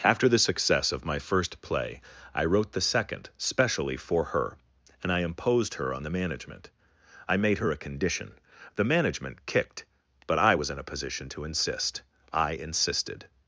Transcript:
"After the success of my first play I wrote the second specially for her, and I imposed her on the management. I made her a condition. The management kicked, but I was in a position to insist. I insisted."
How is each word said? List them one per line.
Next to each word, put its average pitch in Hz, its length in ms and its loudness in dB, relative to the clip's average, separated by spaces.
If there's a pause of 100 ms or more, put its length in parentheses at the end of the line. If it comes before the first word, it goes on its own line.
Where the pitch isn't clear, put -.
"After 117 240 6
the 117 120 6
success - 520 2
of 69 140 -6
my 76 140 -2
first - 420 -2
play 64 400 -4 (320)
I 73 100 0
wrote 104 280 2
the 95 100 -2
second - 560 -2
specially 71 600 0
for 82 280 2
her, 53 320 -2 (460)
and 92 80 -2
I 90 80 2
imposed 101 560 0
her 65 180 -2
on 67 80 -6
the 76 80 -6
management. 85 640 -4 (560)
I 92 100 2
made 104 220 4
her 82 120 2
a 73 60 -2
condition. 71 640 -4 (360)
The 104 80 2
management 117 600 0
kicked, - 400 -2 (400)
but 80 140 0
I 101 160 6
was 73 180 0
in 71 80 -6
a 67 60 -10
position 69 440 -8
to 73 140 -8
insist. - 600 -4 (280)
I 78 220 0
insisted." - 760 -4 (220)